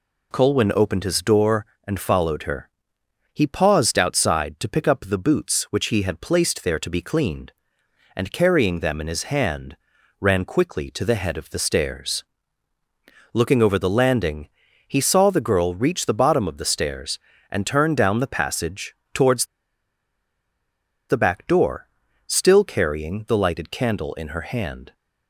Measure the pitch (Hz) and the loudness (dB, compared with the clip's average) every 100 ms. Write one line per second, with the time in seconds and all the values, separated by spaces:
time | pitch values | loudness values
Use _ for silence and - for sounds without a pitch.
0 | _ _ _ - 135 139 104 98 107 98 | _ _ _ 0 2 4 2 2 2 0
1 | 95 - - 107 107 110 - _ - 98 | -2 -4 2 4 4 0 -4 _ -8 -8
2 | - 98 82 76 - 67 - _ _ _ | 0 0 0 -4 -6 -8 -10 _ _ _
3 | _ _ _ - 151 - 190 196 113 - | _ _ _ -4 -4 2 4 4 2 0
4 | 90 - 104 80 76 76 - 160 156 135 | 0 0 0 0 -4 -8 -4 -2 0 0
5 | 98 98 110 147 - - - 104 - 107 | -2 -2 0 0 0 -4 -2 -4 -2 -2
6 | 95 82 - 175 170 - 92 78 - 87 | -2 -6 -2 0 0 -2 -2 -2 -2 -6
7 | - 156 120 69 64 _ _ _ _ _ | -2 -2 -2 -4 -12 _ _ _ _ _
8 | _ - 95 - 180 175 101 87 82 76 | _ -8 -8 0 2 4 2 0 -4 -4
9 | 78 82 - 143 107 71 67 - _ _ | -6 -6 -4 -2 -2 -4 -10 -18 _ _
10 | _ _ 98 95 92 - 180 - 71 - | _ _ 2 2 0 0 0 -4 -8 -4
11 | 92 113 90 80 - - - 92 69 64 | -2 0 -2 -6 -8 -6 0 0 0 -6
12 | - - _ _ _ _ _ _ _ _ | -8 -8 _ _ _ _ _ _ _ _
13 | _ _ _ 113 117 131 110 95 90 107 | _ _ _ -2 2 4 4 2 0 2
14 | 127 127 85 76 73 _ _ _ _ 139 | 2 2 -2 -6 -14 _ _ _ _ -2
15 | - 190 196 185 120 95 87 90 135 185 | 2 4 4 2 2 2 2 0 -2 -2
16 | - 110 135 151 90 67 - - 76 67 | -4 2 2 2 -2 -4 -6 -4 -4 -6
17 | 71 - _ _ _ 101 98 143 160 135 | -10 -12 _ _ _ -6 -2 0 0 2
18 | 98 110 135 - 69 - 82 98 - _ | 2 2 -4 -4 -4 -4 -6 -8 -14 _
19 | _ - 131 123 - _ _ _ _ _ | _ 2 2 2 -2 _ _ _ _ _
20 | _ _ _ _ _ _ _ _ _ _ | _ _ _ _ _ _ _ _ _ _
21 | _ 123 104 90 - 175 92 65 - _ | _ 2 2 0 0 2 2 -2 -14 _
22 | _ _ - - 185 196 202 - 80 76 | _ _ -4 2 6 6 4 0 0 -2
23 | 78 104 110 110 92 85 80 - 120 98 | -6 -8 -2 2 2 0 -8 -4 -2 -2
24 | 73 - 80 80 - 123 87 64 67 _ | -4 -8 -8 -8 -6 -6 -6 -10 -18 _
25 | _ _ | _ _